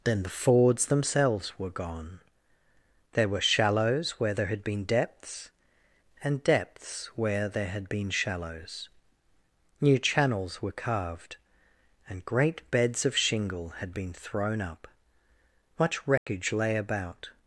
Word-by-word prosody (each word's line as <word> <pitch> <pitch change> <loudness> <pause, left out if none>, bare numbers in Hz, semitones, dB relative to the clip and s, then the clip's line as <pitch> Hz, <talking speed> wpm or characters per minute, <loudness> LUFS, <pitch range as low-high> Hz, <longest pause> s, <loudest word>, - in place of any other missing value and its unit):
Then 110 -5 +1
the 90 - -7
fords 125 +1 +5
themselves 140 - +2
were 95 -1 -5
gone; 85 -1 -10 0.9
there 115 -2 +3
were 100 -2 -3
shallows 110 +11 +4
where 110 -3 -1
there 105 +1 -1
had 100 0 -5
been 105 -2 -4
depths, - - -2 0.7
and 145 -2 -1
depths - - 0
where 105 -2 -1
there 100 0 -3
had 95 +1 -7
been 100 +1 -4
shallows; 85 -3 -4 0.9
new 140 -2 +6
channels 120 - +1
were 100 -3 -4
carved, 90 -8 -5 0.7
and 95 -2 -11
great 145 - +1
beds 120 +1 +2
of 135 - +1
shingle 95 -6 +1
had 95 -3 -8
been 90 -2 -8
thrown 105 +4 -4
up. 80 -4 -10 0.9
Much 165 +1 +1
wreckage 115 -9 0
lay 110 0 +1
about. 100 -4 -5
105 Hz, 130 wpm, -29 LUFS, 95-120 Hz, 0.9 s, new